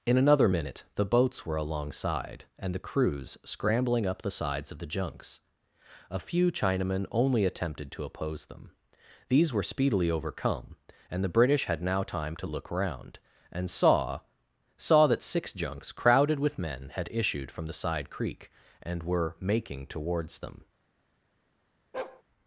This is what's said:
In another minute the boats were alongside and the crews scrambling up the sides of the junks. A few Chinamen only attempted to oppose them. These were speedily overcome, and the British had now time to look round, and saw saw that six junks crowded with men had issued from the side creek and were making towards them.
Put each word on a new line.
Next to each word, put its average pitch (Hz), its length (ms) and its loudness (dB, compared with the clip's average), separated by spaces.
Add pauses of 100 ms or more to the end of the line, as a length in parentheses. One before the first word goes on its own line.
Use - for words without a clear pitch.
In 123 140 4
another 135 320 6
minute 78 380 -2 (100)
the 104 100 2
boats 123 400 2
were 78 120 -2
alongside 76 880 -4 (120)
and 92 160 -4
the - 60 -4
crews 78 640 -2
scrambling 120 640 0
up 92 140 -2
the 101 100 -2
sides 73 400 -2
of 78 80 -10
the 82 80 -6
junks. 80 540 -6 (680)
A 95 120 -4
few 175 320 2
Chinamen 95 580 0
only 120 340 2
attempted 78 460 -2
to - 140 -6
oppose 78 400 -6
them. - 260 -16 (560)
These 143 260 4
were 104 200 0
speedily 110 360 2
overcome, 78 680 -2 (340)
and 92 120 -2
the 90 120 -2
British 123 300 6
had 80 180 -2
now 95 220 0
time 78 320 -4
to 92 100 -8
look 76 240 -6
round, 85 480 -4 (320)
and 90 180 -4
saw 73 520 4 (560)
saw 151 300 6
that 127 160 2
six - 280 0
junks 71 400 -6
crowded 139 480 4
with 143 200 -2
men 71 340 -6
had 87 180 -4
issued 90 400 -4
from 80 160 -6
the 78 60 -4
side 78 360 -2
creek - 440 -6 (280)
and 85 220 -4
were 85 380 0
making 92 460 -2
towards 82 520 -4
them. - 240 -12 (1800)